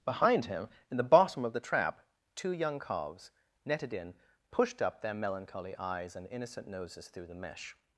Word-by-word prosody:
Behind - - +5
him, - - -5 0.2
in 130 - -3
the 120 - +3
bottom 135 +2 +8
of 115 -1 -2
the - - -2
trap, - - +1 0.4
two 185 -1 -2
young 155 -4 -1
calves, - - -6 0.3
netted 150 -2 -2
in, 90 +1 -7 0.3
pushed 245 0 +1
up - - 0
their 105 -1 -3
melancholy 95 -2 -5
eyes 90 -1 -5
and 90 - -11
innocent 120 -3 -9
noses 95 -3 -10
through 90 -2 -13
the 85 - -15
mesh. 90 -2 -10
105 Hz, 180 wpm, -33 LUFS, 90-140 Hz, 0.4 s, bottom